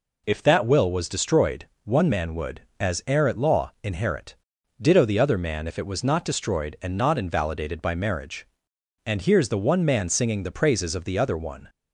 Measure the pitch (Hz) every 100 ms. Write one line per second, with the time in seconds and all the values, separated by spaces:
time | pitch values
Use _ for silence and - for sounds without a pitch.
0 | _ _ - 104 - - 113 143 92 90
1 | 85 98 - 160 87 67 - _ - 131
2 | 170 101 82 80 69 - _ _ 95 85
3 | - 143 139 85 147 110 65 _ 104 80
4 | 107 69 - - _ _ _ _ 123 185
5 | 117 101 139 101 82 78 80 - 98 95
6 | 127 160 175 - - 87 76 - 90 95
7 | 131 156 92 85 78 80 78 82 87 85
8 | 107 80 69 - - _ _ _ _ _
9 | - 104 92 202 117 104 104 180 160 123
10 | 87 - 117 104 90 - 156 104 87 90
11 | 87 92 135 82 80 69 - _ _